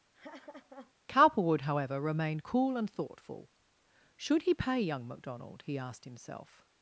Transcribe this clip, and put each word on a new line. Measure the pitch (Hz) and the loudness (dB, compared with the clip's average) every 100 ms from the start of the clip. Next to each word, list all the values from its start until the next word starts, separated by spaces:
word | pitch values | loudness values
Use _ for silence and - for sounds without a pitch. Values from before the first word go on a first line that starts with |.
| _ _ 294 302 - 285 _ 269 247 _ - | _ _ -16 -16 -16 -18 _ -20 -20 _ 0
Cowperwood, | 262 311 240 170 151 | 8 8 8 2 2
however, | 139 147 131 139 | 2 -2 -2 -2
remained | 151 156 156 156 | -2 0 -2 -4
cool | - 247 262 254 | 0 2 2 0
and | 214 | -4
thoughtful. | - 147 - - 123 - _ _ _ _ _ _ _ | -4 -8 -10 -14 -14 -14 _ _ _ _ _ _ _
Should | - 311 | 0 2
he | 359 | 4
pay | 339 262 262 | 2 2 0
young | 185 139 120 | 0 -2 -6
MacDonald? | 127 - 120 - - - | -10 -10 -10 -10 -12 -6
he | 139 | -6
asked | 127 120 | -6 -10
himself. | - 120 - - - - _ _ | -14 -16 -12 -12 -14 -20 _ _